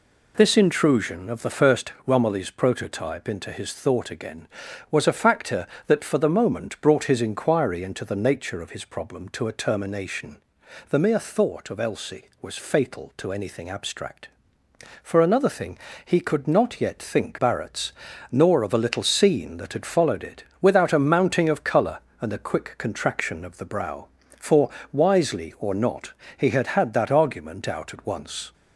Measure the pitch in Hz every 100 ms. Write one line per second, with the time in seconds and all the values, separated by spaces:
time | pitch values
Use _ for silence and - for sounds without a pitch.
0 | _ _ _ - 214 226 190 - 156 123
1 | 90 90 92 117 117 - 139 120 - -
2 | - 127 113 101 90 - 131 120 92 -
3 | 80 85 - 101 110 107 98 - 143 123
4 | - 82 - 78 - - - - - 156
5 | 160 - 226 - - 101 87 - - 151
6 | - 151 151 185 226 87 92 - 147 151
7 | - 123 113 104 - 165 123 87 92 92
8 | - 101 120 143 - 87 82 - - -
9 | 82 90 90 - 110 110 - 107 98 101
10 | 95 - - - _ _ _ - - 147
11 | 196 220 - - 190 85 - 101 113 98
12 | - - _ _ - - - 160 127 -
13 | 73 - 85 101 92 - 87 98 - -
14 | - - - _ _ _ _ _ - -
15 | - 170 165 247 262 - 87 90 - -
16 | - 180 - 151 135 175 240 - 101 -
17 | - 147 98 - 123 85 - - - -
18 | - - - 120 170 160 104 117 113 -
19 | - - 202 131 76 82 - 110 - -
20 | 160 98 - - - _ 190 196 175 156
21 | 139 170 185 - 160 151 - 151 90 -
22 | _ _ 113 104 - 170 - - 120 101
23 | 139 - - 80 104 92 95 104 87 71
24 | - _ _ - - 156 131 - - 139
25 | 175 196 143 98 80 - 104 98 113 73
26 | - - - - 139 135 120 - 143 113
27 | 107 143 156 - 78 90 110 80 78 -
28 | - 87 76 - - _ _